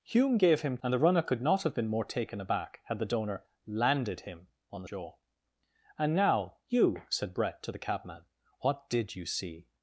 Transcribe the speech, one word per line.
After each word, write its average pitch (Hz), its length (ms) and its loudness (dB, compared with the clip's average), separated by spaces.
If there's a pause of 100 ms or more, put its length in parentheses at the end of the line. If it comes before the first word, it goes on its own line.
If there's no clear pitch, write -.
Hume 254 340 4
gave 170 240 6
him 131 220 -2
and 123 100 2
the 127 60 2
runner 170 240 4
could 117 180 0
not 160 220 2
have 151 120 -2
been 113 120 0
more 110 180 0
taken 113 340 -4
aback 95 460 -4
had 113 140 -4
the 113 60 -2
donor 104 380 -2 (220)
"landed 113 560 -2
him" 90 280 -14 (220)
on 95 120 -10
the 90 60 -12
jaw. 90 280 -10 (800)
"And 156 180 0
now, 127 420 0 (100)
you," 214 420 2
said 92 240 -4
Brett 107 300 -2
to - 80 -6
the 95 80 -10
cabman. 90 460 -6 (360)
"What 143 280 -2
did 113 260 0
you 90 100 -8
see?" 85 420 -8 (160)